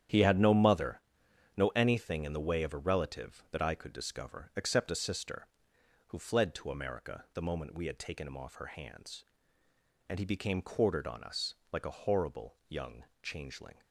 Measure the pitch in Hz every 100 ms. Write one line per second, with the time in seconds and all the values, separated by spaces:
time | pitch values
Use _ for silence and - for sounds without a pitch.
0 | _ 104 98 95 107 107 107 95 65 -
1 | _ _ _ _ _ - 98 117 120 117
2 | - 80 73 76 78 82 78 73 82 92
3 | 78 - - - _ 82 80 82 - -
4 | - - 67 - 80 - - 127 - 85
5 | - 92 - - - _ _ _ _ _
6 | _ 87 - 117 98 - - 69 67 58
7 | - - - - 85 85 76 85 80 69
8 | - 85 73 67 65 - 67 - 69 -
9 | - - _ _ _ _ _ _ _ _
10 | - 92 98 98 107 92 - - 107 82
11 | 71 58 - - - - _ - - -
12 | - 101 78 67 55 _ _ 76 64 58
13 | - _ - 82 67 - 50 - _